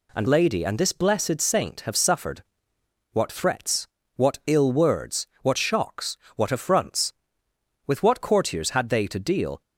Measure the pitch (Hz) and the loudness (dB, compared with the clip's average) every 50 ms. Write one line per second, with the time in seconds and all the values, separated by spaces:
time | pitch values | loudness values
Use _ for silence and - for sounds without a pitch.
0 | _ _ - - 107 120 143 165 175 165 113 85 82 95 104 107 - 190 - _ | _ _ -6 -2 0 2 4 4 4 2 0 0 -2 -2 0 0 0 -2 0 _
1 | 175 196 214 196 - - 165 151 - - - 214 127 85 - - - 117 - - | 0 0 0 0 0 -4 -2 -2 -2 0 0 0 -2 -4 -8 -8 -10 -4 -2 0
2 | - - 175 - - 78 71 - - _ _ _ _ _ _ _ _ _ _ _ | 2 2 0 0 -2 -10 -10 -10 -16 _ _ _ _ _ _ _ _ _ _ _
3 | _ _ _ 110 110 - - - - 185 - - - - - - - _ _ _ | _ _ _ -2 -2 -2 -4 -2 -2 -2 -2 -2 -6 -4 -4 -4 -6 _ _ _
4 | _ _ _ - 123 139 - - _ - 151 151 139 131 123 143 165 156 107 78 | _ _ _ 2 2 2 2 0 _ 2 4 4 4 4 4 4 4 2 2 0
5 | 60 58 - - - _ _ _ _ 131 - - - - 220 214 - - _ - | -4 -6 -8 -8 -8 _ _ _ _ 0 0 0 -2 0 0 -2 -2 -4 _ -10
6 | - - - _ _ - _ - 110 - 131 113 - - 185 170 107 - - - | -10 -10 -10 _ _ -16 _ -2 -2 -2 -2 -6 0 2 2 2 2 0 -4 -4
7 | - - _ _ _ _ _ _ _ _ _ _ _ _ _ _ _ - 139 - | -4 -4 _ _ _ _ _ _ _ _ _ _ _ _ _ _ _ -4 -2 2
8 | - 214 247 - - - 214 202 170 - - 82 80 - - 131 123 113 127 113 | 4 2 2 2 0 2 2 2 2 0 -4 -4 -6 -2 -2 -2 0 0 0 0
9 | 104 95 - 98 98 - 190 170 98 71 71 - _ _ _ | 0 -2 -4 -4 -2 -2 -2 -2 -2 -4 -6 -10 _ _ _